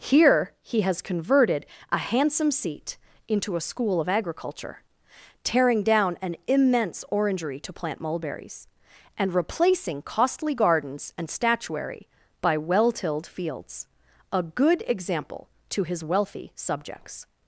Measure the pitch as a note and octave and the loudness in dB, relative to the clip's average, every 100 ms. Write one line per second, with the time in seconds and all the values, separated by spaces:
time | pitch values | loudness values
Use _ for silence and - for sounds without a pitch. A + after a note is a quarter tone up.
0 | - C#4+ D#4+ E3 F3+ _ - A#3 F#3 F3 | 4 6 8 6 0 _ -4 0 0 -2
1 | - F3+ E3 C#4 A#3 D3 - - - E3+ | -2 -4 2 4 4 0 -4 -20 -6 -4
2 | - A#3+ D4 D4+ D4+ - E3+ D3 - - | 0 0 2 2 0 0 -6 -8 -12 -14
3 | _ _ _ G#3+ G#3+ E3+ - - A3+ F3 | _ _ _ -2 0 -4 -4 -4 0 0
4 | D#3 G3+ F3+ D#3 - - - - _ _ | 0 -2 -2 -8 -10 -10 -14 -14 _ _
5 | _ - - _ - A#3+ B3+ A3+ G3+ A3 | _ -20 -20 _ -2 2 4 4 4 4
6 | F#3+ F3 F#3 E3+ - C#4 C4 B3 G3+ - | 2 -2 -6 -6 0 4 6 4 0 -6
7 | - G#3 G#3 F#3 D#3+ C#3 - - E3 - | -4 0 0 0 -4 -8 -12 -8 -6 -4
8 | D#3 E3 D#3+ - - - - _ _ - | -4 -4 -4 -8 -12 -18 -20 _ _ -20
9 | _ - F#3+ F3 E3+ - F4+ F#4 - C#3+ | _ -2 0 0 -2 2 4 4 -2 -8
10 | - - B3+ - D4+ B3 G3 D#3+ D3 C#3+ | -6 0 0 0 -4 2 4 4 0 -10
11 | - - D#3+ - A#3 A#3 - D3+ C3+ - | -12 -10 -10 -2 0 0 -2 -6 -6 -10
12 | - _ _ _ F3+ D#3 D#3+ F#3 A#3 A#3 | -18 _ _ _ 0 0 2 4 4 0
13 | E3+ D3+ F3+ - E3+ A#2 - - - _ | -4 -4 -6 -6 -6 -6 -12 -18 -18 _
14 | _ _ _ F#3 E3+ - D4 E4 - G3+ | _ _ _ -4 -2 2 4 2 0 -4
15 | F3+ E3 - - - _ _ - E3 F3 | -2 -4 -4 -14 -14 _ _ -4 -2 -4
16 | D#3+ F#3+ G3+ - B2+ - - D3 - - | 0 0 0 -8 -14 -10 -6 -6 -6 -14
17 | - - - _ | -16 -20 -20 _